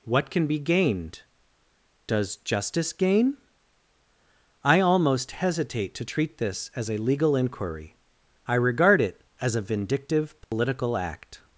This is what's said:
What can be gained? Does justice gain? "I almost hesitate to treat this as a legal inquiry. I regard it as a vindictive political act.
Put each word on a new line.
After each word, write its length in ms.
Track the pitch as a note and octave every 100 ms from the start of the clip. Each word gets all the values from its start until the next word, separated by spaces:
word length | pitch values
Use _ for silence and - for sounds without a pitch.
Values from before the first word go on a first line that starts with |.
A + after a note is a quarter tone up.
What 280 | - B2+ C#3+
can 160 | F3 D3+
be 100 | D3+
gained? 640 | C#3+ F3 E3+ F#2+ D#2+ - _ _ _ _ _ _ _ _ -
Does 280 | A2 F#2+ -
justice 540 | - G#2 - E3+ D#3+
gain? 460 | - F#3 G3+ B3+ C#4+ _ _ _ _ _ _ _ _ _ _ _ _
"I 160 | C#3 E3+
almost 500 | F#3 F#3 D3+ C3 -
hesitate 640 | - F#3 E3 C3 A#2 G2
to 120 | -
treat 340 | A2 - D3+ -
this 340 | A2 F#2+ - -
as 120 | A2+
a 100 | G#2+
legal 360 | A2+ C#3 D#3
inquiry. 640 | C3+ B2+ - F#2 D#2+ D#2 _ _ _ _ _ -
I 80 |
regard 460 | B2 B2 A#2+ F3+ F#3+
it 200 | G2+ - _ _
as 160 | B2 A2+
a 40 |
vindictive 800 | G2+ G#2+ G2 C3+ - D#3 D#3 -
political 560 | - A2 B2 B2+ A#2+ A2+
act. 440 | F2 - - - _